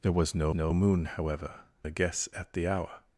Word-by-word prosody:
There 95 - +3
was 85 -3 +2
no 80 -1 +1
no 80 0 +1
moon, 90 -2 +4
however, 80 -1 -5 0.2
a 75 - -7
guess 90 +2 0
at - - -10
the 85 0 -1
hour. 90 -4 -3
85 Hz, 210 wpm, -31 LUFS, 80-90 Hz, 0.2 s, moon